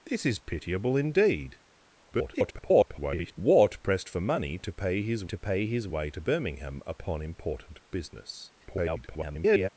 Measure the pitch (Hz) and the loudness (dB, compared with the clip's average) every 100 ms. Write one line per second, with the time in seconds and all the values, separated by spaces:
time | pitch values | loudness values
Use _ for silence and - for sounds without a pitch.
0 | - 247 143 107 - 80 - 92 120 139 | -4 -2 0 -2 -4 -6 -4 -2 0 0
1 | 147 151 208 82 131 - _ _ _ _ | 2 4 4 2 -6 -14 _ _ _ _
2 | _ - - - - - - 165 - - | _ -2 -2 -2 -2 -2 6 6 6 0
3 | 71 76 85 - 107 180 104 - - 95 | -4 -2 -4 -2 6 8 8 4 0 0
4 | - 87 101 156 73 85 - - 98 98 | 0 -4 0 -2 -2 -6 -8 -4 -2 0
5 | 107 117 90 101 107 95 107 120 101 78 | -2 -4 -4 -8 -2 -2 0 -2 -2 -4
6 | 76 82 78 160 107 65 69 69 - 82 | -4 -4 -2 0 -2 -6 -8 -8 -8 -8
7 | - 80 78 82 82 65 - 76 _ 92 | -4 -4 -4 -6 -6 -6 -8 -20 _ -6
8 | 78 57 - - - _ - 92 85 82 | -6 -14 -16 -16 -18 _ -8 -2 -2 -2
9 | - 78 78 76 135 202 92 | -6 -8 -6 0 4 4 2